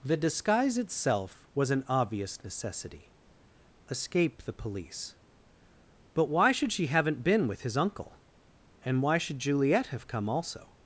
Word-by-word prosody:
The 160 +4 +2
disguise 215 - +2
itself 130 - -2
was 140 -1 +1
an 135 -1 +1
obvious 120 -7 -1
necessity - - -8 0.8
escape 170 -3 0
the - - -8
police. 100 -7 -8 1.0
But 160 -1 +3
why 180 +12 +7
should 265 -1 0
she 180 -6 0
haven't 155 -2 +2
been 200 +4 +4
with - - -6
his 125 -4 -4
uncle 200 +3 -1 0.7
and 130 +1 +1
why 155 +3 +4
should 160 -4 -3
Juliet 140 - +3
have 125 -5 -9
come 110 -3 -4
also? 165 +9 -5
150 Hz, 145 wpm, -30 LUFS, 130-175 Hz, 1.0 s, why